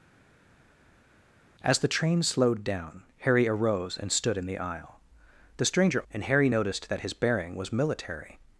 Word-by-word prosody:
As - - +4
the - - +2
train 170 +1 +2
slowed 125 -8 +2
down, 90 -3 -6 0.2
Harry 125 -2 +4
arose 105 -5 -1
and 100 -3 -7
stood 100 - +2
in 90 - -5
the 95 +1 -6
aisle. 85 -4 -9 0.6
The - - 0
stranger 185 -1 +3
and 105 -2 -7
Harry 135 +3 +4
noticed 110 -6 -1
that - - -4
his - - -5
bearing 110 -8 -1
was 95 0 -8
military. 140 +7 -4
110 Hz, 155 wpm, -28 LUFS, 95-130 Hz, 0.6 s, As